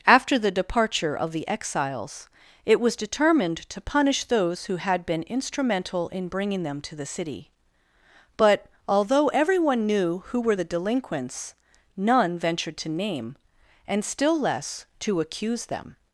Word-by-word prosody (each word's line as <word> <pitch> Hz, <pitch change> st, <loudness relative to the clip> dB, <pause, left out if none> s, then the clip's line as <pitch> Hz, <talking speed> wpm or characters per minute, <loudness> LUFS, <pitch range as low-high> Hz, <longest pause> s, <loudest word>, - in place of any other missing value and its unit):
After 255 Hz, +3 st, +8 dB
the 210 Hz, -3 st, +2 dB
departure 190 Hz, -, +1 dB
of 160 Hz, -, -3 dB
the 160 Hz, -1 st, -6 dB
exiles 145 Hz, -10 st, -4 dB, 0.4 s
it 440 Hz, -, +6 dB
was 235 Hz, -2 st, +2 dB
determined 235 Hz, -, +2 dB
to 200 Hz, -, -10 dB
punish 280 Hz, +4 st, +2 dB
those 180 Hz, -7 st, 0 dB
who 190 Hz, -, -3 dB
had 180 Hz, 0 st, -1 dB
been 165 Hz, -2 st, -2 dB
instrumental 210 Hz, -8 st, -2 dB
in 185 Hz, -1 st, -6 dB
bringing 195 Hz, -1 st, -2 dB
them 145 Hz, -1 st, -6 dB
to 160 Hz, -, -11 dB
the 145 Hz, -2 st, -8 dB
city; 150 Hz, -2 st, -8 dB, 0.9 s
but, 210 Hz, -3 st, +5 dB, 0.2 s
although 235 Hz, +9 st, +4 dB
everyone 290 Hz, -, +3 dB
knew 185 Hz, -4 st, +1 dB
who 245 Hz, -, -2 dB
were 230 Hz, -3 st, +2 dB
the 180 Hz, -4 st, -1 dB
delinquents, 170 Hz, -, -4 dB, 0.4 s
none 210 Hz, -3 st, +3 dB
ventured 170 Hz, -2 st, -2 dB
to 160 Hz, -, -6 dB
name 155 Hz, -, -4 dB, 0.5 s
and 200 Hz, +2 st, -1 dB
still 310 Hz, +4 st, +2 dB
less -, -, -3 dB
to 200 Hz, -7 st, -1 dB
accuse 225 Hz, +9 st, -4 dB
them. -, -, -9 dB
200 Hz, 150 wpm, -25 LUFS, 170-235 Hz, 0.9 s, After